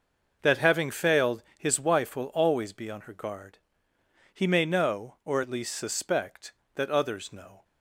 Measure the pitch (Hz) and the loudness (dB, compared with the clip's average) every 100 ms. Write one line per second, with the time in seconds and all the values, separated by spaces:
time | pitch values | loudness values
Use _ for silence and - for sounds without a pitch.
0 | _ _ _ _ 151 139 160 165 147 - | _ _ _ _ 2 6 4 4 0 -2
1 | 170 156 123 117 _ _ 156 139 151 165 | 2 4 2 -2 _ _ -2 0 2 0
2 | 123 135 131 165 165 139 107 - 110 107 | 0 -6 -6 2 2 2 -2 -8 -10 -10
3 | 110 98 107 98 95 _ _ _ _ _ | -14 -10 -8 -8 -14 _ _ _ _ _
4 | _ _ _ - 185 180 160 185 147 101 | _ _ _ -2 2 2 2 2 2 0
5 | 120 _ - 139 127 123 117 - 113 - | -8 _ -2 -2 0 -4 -6 -8 -6 -6
6 | - 165 95 - - _ _ - 139 147 | -2 -2 -2 -16 -20 _ _ -6 0 0
7 | 131 101 - 98 90 98 _ _ | 0 -6 -10 -16 -18 -20 _ _